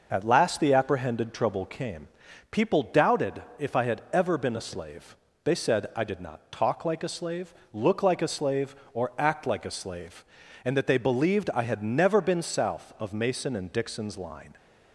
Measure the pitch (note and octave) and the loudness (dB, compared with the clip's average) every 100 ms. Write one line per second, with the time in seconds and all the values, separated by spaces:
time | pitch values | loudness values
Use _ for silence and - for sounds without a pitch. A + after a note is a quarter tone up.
0 | _ G#2 G#2+ B2+ E3+ - D3 C3 C3 C#3 | _ -4 4 6 4 2 4 4 4 -2
1 | C3 A#2 A2+ - A2+ G2 F#2 - A#2+ D#2+ | 0 -2 -4 -2 -2 -2 -8 -8 -8 -8
2 | D2 _ - - _ - A3 E3+ A2+ D3+ | -16 _ -20 -20 _ -2 2 2 4 4
3 | E3+ A#3 G#2+ F#2 - - C#3+ C3+ A#2+ G#2+ | 6 4 0 -4 -16 -8 -2 0 0 -2
4 | - F3 F3+ D#3+ B2+ A2 - F#2+ D#2 D2+ | 0 0 2 0 0 -4 -8 -10 -10 -14
5 | - - _ _ - E3+ - A2 G2+ - | -18 -20 _ _ -2 0 2 0 0 -6
6 | G#2+ F2+ F2 D#2 _ - A#2+ - E3+ D#3+ | -4 -6 -10 -14 _ 0 0 0 -4 -4
7 | E3+ - E3+ E3+ F#3 - _ G#2+ C3+ G3 | -6 -6 -8 -8 -10 -18 _ 0 2 4
8 | G3 E3+ D#3+ - C#3+ C#3 C3+ - - A#2 | 2 2 -2 -2 -2 0 -4 -10 -10 -4
9 | B2 - D3 D3+ C3+ G2+ F#2+ - F#2+ F2 | -4 0 0 0 -2 -2 -4 -8 -8 -10
10 | E2 - - - - - B2+ C3+ C3 C3 | -12 -18 -20 -20 -20 -6 0 0 4 2
11 | C3+ B2 E3 G3+ F#3 B2 A#2 G#2+ G#2+ C3 | 4 2 4 2 2 -2 -2 -2 0 2
12 | F#3 G#3 F3+ F3 - - A2 D#2+ - - | 4 4 2 0 0 0 0 -2 -12 -10
13 | G#2+ G#2+ A#2 B2+ D3 A2+ F2+ A#2 A2+ - | -8 -2 -2 -2 -4 -4 -4 -4 -4 -6
14 | G#2+ F#2+ E2+ D2 D2 - _ _ _ | -8 -8 -10 -12 -18 -20 _ _ _